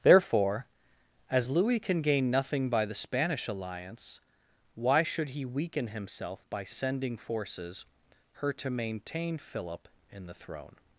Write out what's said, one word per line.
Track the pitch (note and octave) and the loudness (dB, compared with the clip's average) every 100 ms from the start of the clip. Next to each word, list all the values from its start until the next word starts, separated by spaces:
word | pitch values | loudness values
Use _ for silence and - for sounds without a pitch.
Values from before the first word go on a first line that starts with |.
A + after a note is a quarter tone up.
Therefore, | C#3+ F#3 - G#2+ G2 G#2+ - _ _ _ _ _ _ | 10 10 8 2 2 -2 -8 _ _ _ _ _ _
as | C3 A#2+ | 0 2
Louis | D3 G#3+ A#3 | 2 2 0
can | - F3 | 0 0
gain | D3+ C#3+ B2+ | 2 2 4
nothing | C3 C#3 C#3 C3 | 2 0 -2 2
by | A#2 | 0
the | G#2+ | 0
Spanish | G#2 - B2+ E3 D3 - | -4 -4 -2 0 -2 -4
alliance, | G2+ F#2 F2+ F2+ A2+ - - _ _ _ _ _ | -4 -6 -8 -10 -10 -10 -12 _ _ _ _ _
why | - A#2+ D3 | -2 4 4
should | D#3+ - D3+ | 2 -2 -4
he | C3+ | -4
weaken | B2+ B2+ E3+ D3 A#2 | -4 -4 -2 -2 -4
himself | G#2+ G2 - F2+ F#2+ _ | -6 -8 -6 -8 -10 _
by | G#2 | -6
sending | G2 - C3 C3+ B2+ A#2 | -4 -2 0 0 -4 -6
forces | - A2+ G2+ - F2 F#2+ - _ _ _ _ | -4 -4 -2 -6 -8 -10 -16 _ _ _ _
her | - C#3+ | -4 -4
to | - C3+ | -2 -4
maintain | B2 A2+ A2 - E3 E3+ E3 | -2 -2 -4 -6 -4 -4 -4
Philip | - A2 F2 E2+ - _ _ | -6 -8 -6 -8 -12 _ _
in | G2+ F2+ | -14 -12
the | |
throne?" | F2 - D#2 D2 - _ | -14 -10 -10 -10 -18 _